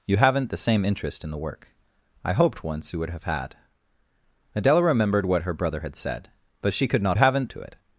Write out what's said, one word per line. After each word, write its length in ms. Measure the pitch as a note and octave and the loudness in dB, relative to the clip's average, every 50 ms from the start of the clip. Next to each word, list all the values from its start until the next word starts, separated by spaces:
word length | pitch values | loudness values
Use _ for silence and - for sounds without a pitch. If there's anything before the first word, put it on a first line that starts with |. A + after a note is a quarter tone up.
| _ | _
You 120 | - G2 | 2 4
haven't 320 | G2+ C3+ C3+ C3 C3+ C3+ - | 6 6 6 4 2 -2 -2
the 80 | - | -4
same 280 | - - A#2 A2+ G#2 F#2+ | -2 0 2 2 2 2
interest 380 | G2+ G2+ - - C#2+ - - - | 0 -2 -2 -4 -6 -6 -6 -8
in 80 | D#2 | -8
the 60 | D2+ | -8
work. 320 | D2 D#2 D#2 - _ - _ _ _ _ _ _ _ _ _ _ _ - | -6 -6 -8 -10 _ -20 _ _ _ _ _ _ _ _ _ _ _ -4
I 100 | F#2 F#2 | -2 2
hoped 300 | A#2 E3+ D#3 - - - | 2 2 2 0 -4 -8
once 300 | E2 D#2 D#2 - - - | -6 -6 -6 -8 -6 -6
you 60 | E2 | -6
would 100 | D#2+ E2 | -6 -6
have 140 | E2+ F2 - | -6 -8 -4
had.' 320 | F2+ D#2+ C#2+ C2 C2 - _ _ _ _ _ _ _ _ _ _ _ _ _ _ _ _ _ _ _ _ | -4 -4 -4 -6 -10 -14 _ _ _ _ _ _ _ _ _ _ _ _ _ _ _ _ _ _ _ _
Adela 280 | G#2+ G2 C3+ D3+ F3 F3 | 0 2 4 4 4 4
remembered 420 | E3+ C#3 A#2 G#2+ G2+ G2+ G2+ F#2 | 2 2 2 2 2 2 2 2
what 180 | F#2 F#2 E2+ E2 | 2 0 0 0
her 100 | F#2 E2+ | -2 -4
brother 260 | D#2 F2+ D#2+ D#2 D2 | -2 -2 -4 -2 -4
had 140 | C#2+ D2 D2 | -8 -6 -6
said, 340 | - - C#2 A#1+ A#1+ - - _ _ _ _ _ _ | -6 -6 -6 -6 -8 -10 -18 _ _ _ _ _ _
but 120 | - G2+ - | -4 -2 0
she 140 | - C#3 | 0 0
could 140 | - - A2+ | 0 0 0
not 160 | G2 G2 F2+ | 0 0 2
haven't 320 | G2+ C3+ C3 C3 C#3 C3 - | 4 4 4 4 2 -4 -4
to 100 | - - | -8 -12
it. 160 | - - - _ _ _ _ | -14 -14 -16 _ _ _ _